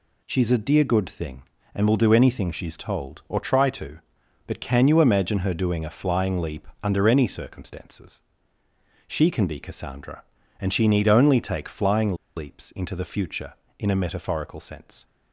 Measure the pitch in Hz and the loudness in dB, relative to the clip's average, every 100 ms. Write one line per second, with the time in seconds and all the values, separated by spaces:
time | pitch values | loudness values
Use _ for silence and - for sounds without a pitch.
0 | _ _ _ 127 110 120 104 151 135 113 | _ _ _ 0 2 2 2 2 4 2
1 | 92 - 76 65 - _ _ - 107 110 | 0 -8 -8 -8 -20 _ _ 0 2 4
2 | 110 113 131 120 90 - 85 - - 92 | 6 6 6 2 -4 -4 -8 -8 -6 -6
3 | 69 76 _ 104 - 131 139 - 71 76 | -6 -14 _ -6 0 2 2 -2 -12 -12
4 | _ _ _ _ - - - 123 135 160 | _ _ _ _ -10 -10 0 2 4 6
5 | 143 101 92 101 95 87 90 85 80 - | 4 4 2 -2 -2 -2 -2 -2 -6 -6
6 | 95 87 95 92 82 76 - - 101 98 | -2 0 0 -2 -4 -6 -12 -6 -2 2
7 | 104 135 120 - 69 - - 71 - - | 4 4 2 -2 -10 -12 -14 -14 -16 -18
8 | - - _ _ _ _ _ _ _ _ | -18 -20 _ _ _ _ _ _ _ _
9 | _ - 165 - 92 76 - - 73 67 | _ 2 2 4 0 -2 -6 -8 -8 -10
10 | 71 69 _ _ _ _ 95 - 110 104 | -14 -16 _ _ _ _ -2 2 4 4
11 | 104 110 147 127 - 82 - - 98 107 | 6 6 6 4 0 -6 -6 -2 0 2
12 | 107 90 _ - 73 - - - 90 87 | 0 -4 _ -10 -10 -10 -12 -8 -6 -6
13 | - 101 90 - 71 - _ _ 104 98 | -6 -4 -6 -6 -12 -16 _ _ -2 0
14 | 90 87 - 80 73 80 - 73 - - | -2 -4 -4 -4 -6 -10 -12 -14 -16 -20
15 | - _ _ | -20 _ _